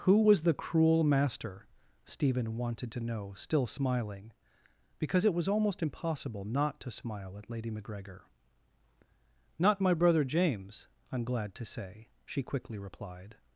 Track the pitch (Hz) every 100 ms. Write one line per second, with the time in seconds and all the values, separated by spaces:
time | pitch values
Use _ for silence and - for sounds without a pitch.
0 | - 208 214 196 160 147 - 165 160 160
1 | 151 139 139 - 107 95 - - _ _
2 | - - 135 127 113 113 120 117 113 120
3 | 117 113 101 98 - 151 123 - 131 123
4 | 107 98 107 _ _ _ _ _ _ _
5 | 151 185 202 170 165 214 214 - 156 -
6 | 165 151 131 104 98 131 147 - 123 -
7 | 117 104 95 101 101 117 113 110 104 104
8 | 98 92 _ _ _ _ _ _ _ _
9 | _ _ _ _ _ - 185 202 185 170
10 | 175 160 135 156 180 104 95 - - _
11 | _ 127 117 123 104 - 117 - 95 98
12 | 113 _ - - - 131 - 107 98 -
13 | 98 90 98 - _